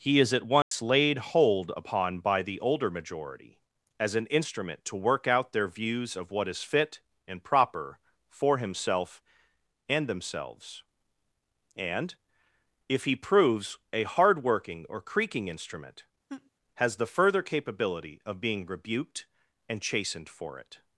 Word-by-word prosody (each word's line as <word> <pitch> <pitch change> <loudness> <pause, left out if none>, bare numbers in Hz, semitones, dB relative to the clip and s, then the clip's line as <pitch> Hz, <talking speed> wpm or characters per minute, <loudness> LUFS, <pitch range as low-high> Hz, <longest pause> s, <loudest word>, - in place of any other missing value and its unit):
He 140 0 +5
is 130 -3 +5
at 125 -2 +1
once 145 +1 +3
laid 135 +4 +5
hold 100 - +3
upon 90 -2 -2
by 100 0 +2
the 95 0 -7
older 150 -2 +1
majority 85 -3 -11 0.4
as 110 0 0
an 115 0 0
instrument 150 - -2
to - - -6
work 125 +8 +1
out 125 +1 +3
their 100 - 0
views 115 +5 -4
of 90 0 -10
what 100 0 -2
is 90 - -5
fit 150 +1 +1 0.3
and 95 -1 -11
proper - - +2 0.3
for 140 0 +2
himself 90 -5 -3 0.7
and 150 +2 +1
themselves; 90 - -8 0.9
and - - -4 0.7
if 135 -1 0
he 135 - +3
proves 115 - +3 0.2
a 110 - +1
hard 180 - +5
working 85 -9 -1
or 110 - -9
creaking 215 +1 -2
instrument, - - -12 0.7
has 115 -3 0
the 115 - -3
further 190 +1 +4
capability 95 - -4
of 105 -3 -8
being 105 -3 -2
rebuked - - -6 0.4
and - - -5
chastened - - -3
for - - -12
it. - - -18
115 Hz, 145 wpm, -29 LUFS, 95-140 Hz, 0.9 s, He